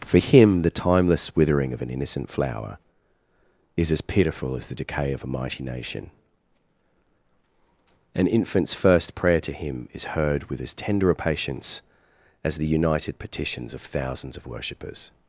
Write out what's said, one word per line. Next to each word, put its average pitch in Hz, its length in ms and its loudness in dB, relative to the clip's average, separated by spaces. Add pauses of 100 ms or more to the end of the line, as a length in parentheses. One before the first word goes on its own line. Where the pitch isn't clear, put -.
For - 160 4
Him 101 460 8
the 82 80 4
timeless 90 680 2
withering 71 380 2
of 58 80 -8
an 60 80 -6
innocent 67 400 -6
flower 55 480 -6 (960)
is 82 160 2
as 78 100 0
pitiful 76 540 0
as 62 120 -10
the 64 80 -10
decay 69 360 -4
of 65 120 -6
a 65 40 -8
mighty 65 360 -6
nation. 62 460 -10 (2000)
An 92 120 2
infant's 98 480 0
first 90 400 4
prayer 87 280 2
to 73 100 -4
Him 67 400 -8
is - 240 -8
heard 73 340 -2
with 65 100 -6
as 64 140 -6
tender 98 360 0
a 80 60 2
patience - 680 -4 (600)
as 76 140 -2
the 78 80 -2
united 78 520 0
petitions 62 560 -6
of 62 80 -14
thousands 65 540 -8
of - 100 -16
worshippers. - 680 -8 (160)